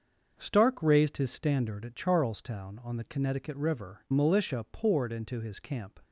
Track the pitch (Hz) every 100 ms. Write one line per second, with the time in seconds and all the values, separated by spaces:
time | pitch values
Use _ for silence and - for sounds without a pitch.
0 | _ _ _ _ - 208 240 254 156 147
1 | 151 - 135 - 151 139 113 104 107 -
2 | 180 180 123 107 - 104 95 104 120 120
3 | 113 139 135 135 - 139 156 139 92 98
4 | _ 135 147 202 - 123 110 - 226 160
5 | 120 117 113 120 110 98 - 131 98 -
6 | _